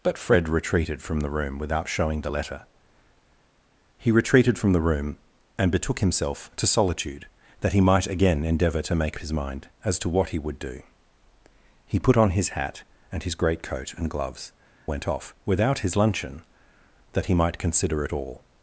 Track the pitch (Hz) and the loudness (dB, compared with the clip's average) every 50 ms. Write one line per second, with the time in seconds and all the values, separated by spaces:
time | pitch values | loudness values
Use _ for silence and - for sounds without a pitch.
0 | _ 92 85 - - - 123 90 85 80 80 80 - - - 87 82 80 76 67 | _ -2 -2 -2 2 4 4 4 4 2 0 0 0 2 0 0 0 0 -6 -10
1 | - - 82 76 73 73 73 76 73 69 69 71 76 73 78 78 82 - - - | -6 -4 -2 -2 -2 -2 -2 -2 -4 -4 -4 -6 -4 -2 -2 -4 -4 -4 -2 -2
2 | 85 78 78 76 71 73 73 73 71 - 71 67 - _ _ _ _ _ _ _ | -2 0 -2 -4 -4 -4 -4 -4 -4 -6 -10 -14 -14 _ _ _ _ _ _ _
3 | _ _ _ _ _ _ _ _ _ _ _ _ _ _ _ _ _ _ _ _ | _ _ _ _ _ _ _ _ _ _ _ _ _ _ _ _ _ _ _ _
4 | - 120 107 113 113 - - 131 120 127 107 - - 101 90 85 80 85 78 73 | 0 4 4 4 4 6 6 6 6 6 2 2 2 4 4 4 4 2 0 0
5 | 73 73 71 - _ _ _ _ _ _ _ - 101 90 80 87 - - - - | -2 -6 -8 -10 _ _ _ _ _ _ _ 0 0 2 2 0 0 -2 -2 0
6 | 107 90 - - 80 71 71 - - - _ - - - - 117 104 90 82 - | 0 0 0 0 -4 -4 -6 -8 -12 -14 _ -2 -2 0 2 2 2 2 0 -4
7 | - 73 69 71 - - _ _ _ - - - - 98 95 101 92 92 95 92 | -6 -8 -10 -12 -16 -20 _ _ _ -20 -12 -2 -2 2 4 4 6 6 6 4
8 | 90 - 98 82 98 92 82 73 78 80 82 80 87 82 80 80 76 - 87 82 | 2 0 0 4 4 4 4 2 0 0 2 2 2 0 0 -2 -2 -2 -2 0
9 | 78 76 - - 76 73 78 76 71 69 67 69 - - _ _ - 110 90 - | 0 -2 -4 -8 -8 -6 -4 -4 -4 -6 -8 -10 -14 -16 _ _ -4 -4 -4 -2
10 | - 90 82 92 92 - - 80 71 76 71 67 - 67 62 69 - _ _ _ | -4 0 0 0 0 0 -4 -6 -6 -6 -8 -8 -10 -10 -10 -12 -16 _ _ _
11 | _ _ _ _ _ _ _ _ _ - _ _ _ _ _ _ _ _ - 90 | _ _ _ _ _ _ _ _ _ -20 _ _ _ _ _ _ _ _ -4 0
12 | - 131 123 117 110 98 82 101 87 - - 73 69 76 - - - _ _ _ | 2 4 6 6 6 4 4 0 -2 -2 -4 -6 -6 -6 -8 -14 -20 _ _ _
13 | _ _ - 85 - 90 82 - 87 82 82 - - - 80 65 69 - - - | _ _ -10 -6 -6 -6 -2 0 0 0 0 0 -4 -8 -8 -8 -8 -12 -8 -6
14 | 85 76 - 73 69 65 65 - - - _ _ _ _ _ _ _ - 76 69 | -6 -6 -4 -4 -6 -6 -8 -12 -18 -18 _ _ _ _ _ _ _ -6 -6 -4
15 | - - 76 - - - - _ _ 104 95 90 107 127 135 - - 92 82 101 | -4 -4 -4 -4 -6 -14 -20 _ _ 0 2 2 2 0 0 0 -2 -2 2 2
16 | 104 110 95 - - 67 69 73 - _ _ _ _ _ _ _ _ _ _ _ | 2 2 2 -2 -6 -8 -12 -16 -18 _ _ _ _ _ _ _ _ _ _ _
17 | _ _ - 90 82 - 92 85 82 85 - - - 85 82 - - 80 78 76 | _ _ -4 -4 0 2 2 4 4 2 0 -2 -2 -2 0 0 -2 0 -2 -2
18 | 73 71 - 71 67 65 64 - _ _ _ _ | -2 -4 -4 -6 -6 -8 -12 -16 _ _ _ _